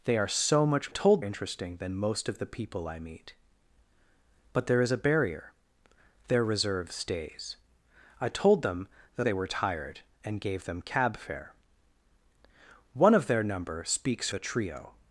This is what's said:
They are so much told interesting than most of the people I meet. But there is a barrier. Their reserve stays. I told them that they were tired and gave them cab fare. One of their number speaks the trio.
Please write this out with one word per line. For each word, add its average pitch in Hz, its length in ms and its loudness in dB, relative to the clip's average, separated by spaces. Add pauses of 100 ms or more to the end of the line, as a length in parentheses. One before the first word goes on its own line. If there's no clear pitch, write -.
They 120 120 4
are 101 100 2
so - 380 2
much 143 280 0
told 196 340 4
interesting 98 560 -6
than 92 180 -6
most 104 340 -2
of 110 100 -6
the 101 80 -4
people 95 420 -6
I 80 100 -8
meet. 80 360 -14 (1160)
But 123 140 0
there 123 140 4
is 123 120 2
a 127 40 2
barrier. 127 560 0 (760)
Their 120 160 4
reserve 98 460 0
stays. - 640 -8 (640)
I 123 80 0
told 196 340 4
them 92 260 -4 (280)
that 120 100 -2
they 117 120 2
were 95 140 -2
tired 78 540 -4 (240)
and 104 160 -6
gave 95 240 -4
them 87 160 -6
cab 123 360 0
fare. - 360 -12 (1400)
One 180 200 8
of 180 140 6
their 113 160 4
number 85 420 -4
speaks - 440 -2
the 98 120 -4
trio. 90 540 -4 (160)